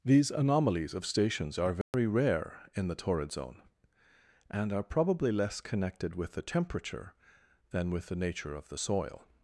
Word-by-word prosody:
These 140 Hz, +2 st, +8 dB
anomalies 140 Hz, -, +3 dB
of 95 Hz, -1 st, -4 dB
stations 90 Hz, -6 st, +1 dB
are 90 Hz, +1 st, +3 dB
very 115 Hz, +6 st, 0 dB
rare 110 Hz, -, +1 dB
in 100 Hz, -2 st, -2 dB
the 85 Hz, -, -3 dB
torrid 80 Hz, -6 st, -1 dB
zone 65 Hz, -3 st, -8 dB, 0.9 s
and 105 Hz, 0 st, -2 dB
are 100 Hz, +1 st, 0 dB
probably 160 Hz, -, +3 dB
less 100 Hz, -1 st, 0 dB
connected 95 Hz, -4 st, -3 dB
with 90 Hz, -1 st, -5 dB
the -, -, -5 dB
temperature 175 Hz, +1 st, -3 dB, 0.6 s
than 90 Hz, -1 st, -1 dB
with 90 Hz, +1 st, -3 dB
the 95 Hz, -, -5 dB
nature 90 Hz, -4 st, -3 dB
of 75 Hz, -, -12 dB
the -, -, -8 dB
soil. -, -, -2 dB
95 Hz, 165 wpm, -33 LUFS, 85-120 Hz, 0.9 s, These